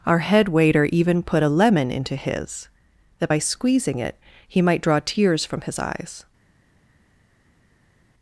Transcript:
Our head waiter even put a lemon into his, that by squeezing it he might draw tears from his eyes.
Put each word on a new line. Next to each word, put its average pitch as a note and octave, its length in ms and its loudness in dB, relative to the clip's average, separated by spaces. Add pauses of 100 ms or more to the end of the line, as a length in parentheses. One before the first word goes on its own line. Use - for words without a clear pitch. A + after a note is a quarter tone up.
Our E3+ 140 2
head G3+ 280 2
waiter D#3 380 4
even E3+ 360 2
put D#3 220 0
a D3+ 60 2
lemon D3+ 420 2
into C3+ 240 -6
his, - 520 -8 (500)
that E3 120 -4
by D#3 120 0
squeezing B3+ 600 -2
it A2 180 -8 (300)
he - 140 0
might E3+ 220 0
draw D3+ 160 2
tears F3+ 460 0
from - 160 -8
his - 180 -10
eyes. - 480 -10 (1900)